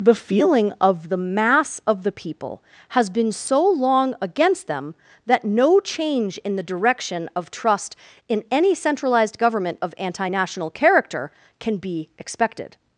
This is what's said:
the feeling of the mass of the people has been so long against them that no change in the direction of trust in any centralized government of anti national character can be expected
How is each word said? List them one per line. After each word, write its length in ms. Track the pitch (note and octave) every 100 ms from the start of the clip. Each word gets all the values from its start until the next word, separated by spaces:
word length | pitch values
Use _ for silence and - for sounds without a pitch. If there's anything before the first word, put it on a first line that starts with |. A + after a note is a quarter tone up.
the 140 | G3+
feeling 580 | A3 - G3 D4+ B3+ G#3 -
of 280 | F#3+ F3 D#3+
the 80 | F#3
mass 640 | F#3 G3 A3 C#4 D4+ -
of 160 | - G3+
the 100 | F#3+
people 520 | - E3+ D3+ C#3 - _ - _
has 220 | B3+ G#3
been 200 | G3+ A3+
so 320 | G3+ - C4+
long 520 | F#4 E4 B3+ C4 C4 B3+
against 460 | F#3+ G#3+ E4+ F4+
them 300 | - C#3+ D3 - _ _ -
that 180 | B3
no 340 | G#3+ G#3+ C#4 G4
change 600 | - - D#4 C4+ G3+ -
in 160 | G#3
the 80 | G3
direction 680 | F3 F3+ A3 B3 - F3 E3
of 160 | F3+ E3
trust 440 | - A#3 G3+ - - - _ _
in 160 | G#3+ -
any 240 | C4+ F#4+
centralized 640 | F4 D4+ C#4+ C4+ A#3+ A3 -
government 400 | A#3 A3+ F3+ -
of 140 | F3 -
anti 280 | F#3 F3
national 460 | F#3+ F#3+ F#3 - E3+
character 600 | - D4+ F#4 - C#3+ C#3 _ _ _
can 160 | A3+
be 320 | G3+ F#3+ E3 D#3 _
expected 600 | - - A3+ - E2+ _ _